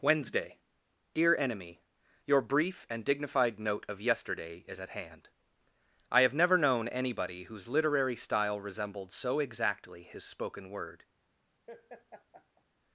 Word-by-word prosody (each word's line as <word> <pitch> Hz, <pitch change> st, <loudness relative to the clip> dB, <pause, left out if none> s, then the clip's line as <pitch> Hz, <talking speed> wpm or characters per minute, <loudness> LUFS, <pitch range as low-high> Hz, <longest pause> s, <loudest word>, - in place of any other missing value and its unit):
Wednesday. 150 Hz, -2 st, +2 dB, 0.6 s
Dear 170 Hz, +1 st, +6 dB
Enemy: 100 Hz, -, -3 dB, 0.5 s
Your 140 Hz, -1 st, +5 dB
brief 150 Hz, +9 st, 0 dB
and 115 Hz, -2 st, -5 dB
dignified 135 Hz, -6 st, +2 dB
note 105 Hz, -1 st, -2 dB
of 100 Hz, -1 st, -7 dB
yesterday 90 Hz, -7 st, -2 dB
is -, -, -9 dB
at 95 Hz, -, -9 dB
hand. -, -, -10 dB, 0.8 s
I -, -, +8 dB
have 130 Hz, 0 st, +6 dB
never 175 Hz, +4 st, +6 dB
known 130 Hz, -8 st, +3 dB
anybody 120 Hz, -8 st, -3 dB
whose 105 Hz, 0 st, -12 dB
literary 140 Hz, -2 st, +2 dB
style 105 Hz, -2 st, 0 dB
resembled 100 Hz, -1 st, -6 dB
so 125 Hz, +7 st, -1 dB
exactly 115 Hz, -9 st, -2 dB
his 85 Hz, -, -11 dB
spoken 95 Hz, -1 st, -8 dB
word. 100 Hz, -, -9 dB
115 Hz, 125 wpm, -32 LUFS, 100-140 Hz, 0.8 s, I